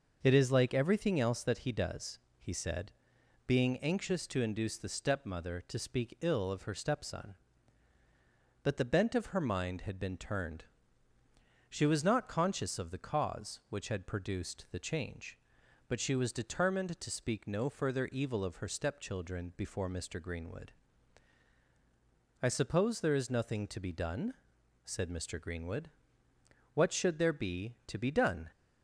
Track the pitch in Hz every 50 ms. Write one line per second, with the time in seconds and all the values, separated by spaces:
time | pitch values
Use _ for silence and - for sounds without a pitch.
0 | _ _ _ _ - 135 127 139 135 123 135 131 127 123 - 131 139 165 214 208
1 | - 214 190 151 117 117 120 - - 127 117 - - 131 110 - 90 82 87 -
2 | - - - - _ _ _ _ - - 87 - - 87 82 85 95 101 - _
3 | _ _ _ _ _ _ _ _ _ - 127 127 127 127 127 123 143 147 180 196
4 | - - 185 165 - - - 135 120 110 104 107 110 107 - - - 98 - -
5 | _ 143 139 135 - 104 90 85 82 90 87 87 - - - 120 - - - 127
6 | 117 - - _ - 170 160 113 95 95 98 92 - 110 98 - - - 147 -
7 | - - - - 90 107 95 _ _ _ _ _ _ _ _ _ _ _ _ _
8 | _ _ _ _ _ _ _ _ _ _ _ _ _ 143 139 - 131 120 165 165
9 | 214 233 - 240 - - - 190 160 120 98 92 90 90 92 90 - 107 98 95
10 | 98 95 95 - - - 107 98 90 82 80 82 - - _ _ _ _ _ _
11 | _ _ _ _ _ _ _ - _ _ _ _ _ _ - - 151 147 160 151
12 | 143 190 233 254 - - - 165 170 190 190 - - 90 - - 90 82 90 87
13 | - - - 151 131 92 82 - 101 - - - _ _ 107 101 - - 113 98
14 | 92 - - 101 92 - 98 92 85 - - - - - - 90 - - 160 156
15 | 120 - - - - - - _ _ _ _ _ _ _ - _ _ _ 127 117
16 | - - 139 127 127 113 - - 113 - - - 180 190 190 190 185 175 165 _
17 | - - - - - 123 113 107 - 110 101 101 123 143 - - 143 135 123 131
18 | 131 - - 131 143 135 123 104 98 92 85 - 107 95 - - - 143 - -
19 | - - 101 92 85 - 92 87 87 87 - - 104 - - 101 95 92 92 90
20 | - - - 92 80 90 87 85 82 87 - - - - - _ _ _ _ _
21 | _ _ _ - _ _ _ _ _ _ _ _ _ _ _ _ _ _ _ _
22 | _ _ _ _ _ _ _ _ - 123 - - 135 - - 170 202 233 226 -
23 | - 160 143 139 123 - 123 117 113 - 117 104 104 - - 92 92 92 82 -
24 | - 82 85 113 180 240 - _ _ _ _ _ _ _ _ _ _ - - -
25 | 92 85 87 82 - - - 80 - 85 85 82 82 85 101 147 160 156 _ _
26 | _ _ _ _ _ _ _ _ _ _ - _ _ _ _ 147 165 185 - -
27 | - 185 160 156 170 165 156 151 110 92 87 90 98 117 120 _ _ - - 104
28 | 110 135 151 - 165 - 87 82 80 80 _ _ _ _ _ _